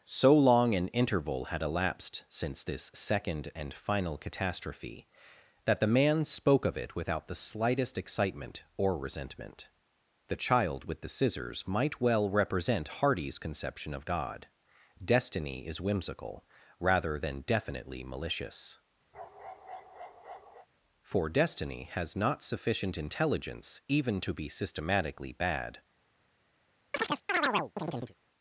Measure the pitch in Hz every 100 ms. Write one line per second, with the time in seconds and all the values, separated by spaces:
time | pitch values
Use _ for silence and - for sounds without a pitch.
0 | - - 131 151 135 120 120 95 90 120
1 | 123 95 76 65 64 80 78 82 92 -
2 | - - - - 80 67 - 67 - -
3 | - 104 - 78 71 80 73 - - 101
4 | 87 73 - - 95 - - - 58 55
5 | - _ - - _ _ - 104 107 123
6 | 147 156 151 - - 139 90 69 60 -
7 | 82 78 - - - 107 113 131 123 -
8 | - - 101 71 64 - - - 95 82
9 | 67 78 65 - 53 - - _ _ _
10 | _ _ _ 92 - 123 92 69 - 92
11 | - - 131 - 60 58 - 98 147 -
12 | 120 113 104 104 98 92 85 104 78 -
13 | 143 107 69 - 82 76 71 - 80 71
14 | 76 87 62 53 - _ _ _ _ _
15 | 90 120 - 92 73 65 - - 92 104
16 | 85 - 58 50 _ - - _ 87 92
17 | 82 73 73 69 - 110 - 67 58 64
18 | 64 65 80 - - - - - _ _
19 | _ - - - - - - - - -
20 | - - - - - - - _ _ _
21 | - 104 80 87 165 - 71 62 65 -
22 | 82 92 110 143 - 117 - 110 95 87
23 | 76 - 156 90 - 58 - - - 143
24 | 123 98 - 80 76 - 98 - 78 98
25 | 78 - 67 62 90 71 60 - _ _
26 | _ _ _ _ _ _ _ _ _ -
27 | 427 302 - 359 285 208 131 - 165 139
28 | 120 - _ _